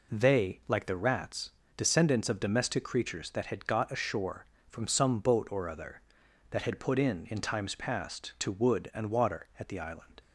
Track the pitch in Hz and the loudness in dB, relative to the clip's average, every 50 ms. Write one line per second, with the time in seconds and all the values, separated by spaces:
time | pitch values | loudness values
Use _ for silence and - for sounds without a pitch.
0 | _ _ 120 104 120 131 139 123 98 92 - - - - 110 104 - - 95 87 | _ _ -2 4 6 6 6 6 4 0 -4 -8 -2 -2 -2 0 0 -2 -4 0
1 | 98 127 127 90 - - - - - - _ _ _ _ _ - 107 - - 160 | 2 2 2 0 -4 -8 -10 -10 -12 -12 _ _ _ _ _ -2 0 4 6 6
2 | 170 156 135 113 104 - 113 95 - 101 104 123 117 - - 139 - - - 123 | 6 6 4 2 2 0 -2 0 0 2 2 2 0 2 -2 -2 -4 0 -2 0
3 | 113 - - 82 78 - - 113 98 - - 98 - - 113 113 127 - 139 - | 0 0 -6 -10 -12 -6 -6 -6 -4 -4 -8 -6 -2 0 0 0 0 0 -4 -6
4 | - - - 110 95 90 - - - _ _ _ _ - - 117 110 - - - | -4 -2 -2 -2 -2 -4 -6 -8 -14 _ _ _ _ -16 -8 -6 -4 -2 2 4
5 | 139 131 123 107 - 127 120 110 - - 101 98 90 85 80 73 76 - - - | 4 4 2 2 4 4 4 4 2 -2 -4 -4 -4 -4 -8 -8 -10 -12 -12 -16
6 | _ _ _ _ _ _ _ _ _ _ - 110 - 123 101 - - - 131 131 | _ _ _ _ _ _ _ _ _ _ -4 -2 -2 -2 -4 -2 -2 0 2 2
7 | 143 135 101 82 92 - 113 101 - - - 110 101 92 - - - - 127 101 | 2 2 0 -2 -6 -6 -6 -4 -4 -2 -2 -2 -4 -4 -6 -6 -6 -4 -4 -4
8 | 73 - - - - - - - - 117 98 95 117 127 117 85 - - - 110 | -6 -8 -10 -12 -14 -14 -10 -6 -6 -6 0 2 4 4 4 2 -2 -6 -6 -6
9 | 110 104 107 120 120 104 87 80 - _ _ - - - 101 90 80 82 82 78 | -4 0 2 2 2 2 2 -4 -10 _ _ -14 -10 -8 -8 -8 -8 -8 -10 -12
10 | - - - - _ _ | -16 -20 -20 -20 _ _